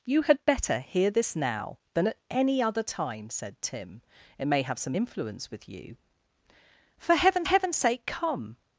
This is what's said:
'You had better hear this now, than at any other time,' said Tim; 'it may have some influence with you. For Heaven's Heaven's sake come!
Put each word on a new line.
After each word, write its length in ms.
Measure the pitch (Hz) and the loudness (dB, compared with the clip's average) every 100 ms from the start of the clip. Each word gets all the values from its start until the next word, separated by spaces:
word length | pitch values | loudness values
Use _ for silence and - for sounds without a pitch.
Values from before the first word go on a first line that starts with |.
'You 180 | - 294 | 0 0
had 200 | 302 294 | 4 4
better 340 | - 269 - 117 | 4 0 0 -2
hear 320 | - 180 196 | 0 0 2
this 240 | 208 233 | 2 -2
now, 420 | 160 135 107 - - _ | -2 -2 -2 -6 -12 _
than 140 | - 196 | 0 0
at 100 | - _ | -2 _
any 320 | 247 269 262 | 0 2 2
other 220 | 226 220 | 0 0
time,' 460 | 214 - 147 110 107 | -4 -4 -4 -6 -8
said 260 | - 104 - | -8 -8 -8
Tim; 400 | - 120 92 104 _ - - - | -8 -8 -10 -14 _ -20 -20 -4
'it 60 | |
may 180 | 143 147 | 2 2
have 160 | 131 123 | 2 -4
some 180 | - | -2
influence 560 | 147 240 - 113 95 - | -2 -2 -4 -6 -6 -12
with 180 | 107 - | -12 -12
you. 280 | 95 - 117 _ _ _ _ _ - _ _ _ _ | -14 -12 -18 _ _ _ _ _ -20 _ _ _ _
For 180 | - | 2
Heaven's 340 | 320 370 370 | 6 6 4
Heaven's 340 | 330 381 359 | 2 2 2
sake 300 | - 240 247 | 2 2 0
come! 520 | - - 330 220 107 117 _ | -6 -4 -2 -2 -6 -12 _